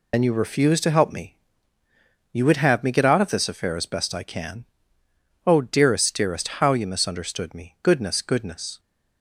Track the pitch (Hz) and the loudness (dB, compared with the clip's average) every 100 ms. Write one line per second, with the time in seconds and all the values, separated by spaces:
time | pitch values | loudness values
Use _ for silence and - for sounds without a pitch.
0 | _ 120 123 113 107 - 147 160 165 156 | _ 0 0 0 -2 2 2 2 2 2
1 | 151 - 87 _ _ _ _ _ _ _ | 2 -2 -12 _ _ _ _ _ _ _
2 | _ _ _ 117 127 165 151 120 135 123 | _ _ _ 0 2 4 4 2 2 2
3 | 135 165 208 104 - - 95 85 - - | 4 4 2 -2 -4 -4 -4 -4 -6 -6
4 | - 90 92 98 82 107 - _ _ _ | -6 -8 -8 -10 -10 -12 -18 _ _ _
5 | _ _ _ _ - 160 120 139 143 101 | _ _ _ _ 2 2 2 2 2 2
6 | - - 101 85 - - 143 131 98 92 | -2 0 -2 -2 -8 0 2 2 -2 -4
7 | - 87 85 - 85 85 85 _ - 160 | -4 -4 -8 -8 -10 -10 -18 _ 0 0
8 | 101 - - 127 90 78 - - _ _ | 0 -6 -2 -4 -4 -12 -14 -14 _ _
9 | _ _ | _ _